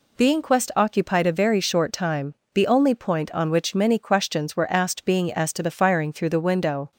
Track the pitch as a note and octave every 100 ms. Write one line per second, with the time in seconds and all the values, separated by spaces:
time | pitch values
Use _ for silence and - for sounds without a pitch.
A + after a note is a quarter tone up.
0 | _ - B3 D#4 - B3+ - - G#3+ -
1 | F#3 F3+ F3 E3 G#3+ G#3 - F3 D#3 -
2 | E3+ D3+ C#3 - _ G3 - B3 C#4 A#3
3 | - E3 D3+ - D#3+ E3 - F#3+ G#3+ A3+
4 | - G3 - D#3+ D3+ - E3 F#3 F3+ -
5 | - F#3 F3 - D#3+ - E3+ - F#3+ F3
6 | D3+ - E3 E3 F3 F#3 E3 C#3+ C#3+